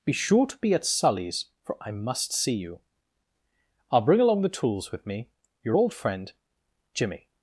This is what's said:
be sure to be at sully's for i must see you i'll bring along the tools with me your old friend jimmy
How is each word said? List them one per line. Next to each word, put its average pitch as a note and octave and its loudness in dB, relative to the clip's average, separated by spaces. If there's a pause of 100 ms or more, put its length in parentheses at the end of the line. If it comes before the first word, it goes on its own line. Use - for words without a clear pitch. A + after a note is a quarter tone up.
be C#3+ 0
sure A#3+ 4
to - -14
be G#3 0
at E3+ 0
sully's F#2 0 (180)
for - -6
i G#2+ -10
must G#2+ -6
see - -2
you E2+ -8 (1120)
i'll B2 6
bring E3 6
along A3 4
the F#3+ 0
tools G#2 -2
with - -10
me G#2 -8 (340)
your A2+ 2
old A3 2
friend F#2+ -6 (640)
jimmy F#2+ -4 (140)